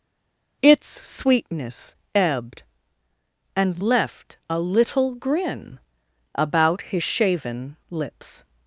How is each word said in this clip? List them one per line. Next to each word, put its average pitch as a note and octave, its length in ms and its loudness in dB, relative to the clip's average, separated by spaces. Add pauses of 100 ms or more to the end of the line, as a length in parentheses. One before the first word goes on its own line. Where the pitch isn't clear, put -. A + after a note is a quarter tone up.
(600)
Its - 460 4
sweetness E3 880 -2 (180)
ebbed, C#3 500 -2 (920)
and F#3 260 0
left G#3 560 -2 (120)
a E3+ 100 -2
little A#3 540 0
grin A#3+ 640 -4 (540)
about D#3+ 480 2
his E3+ 220 -4
shaven C#3+ 720 -2 (140)
lips. - 540 -8 (220)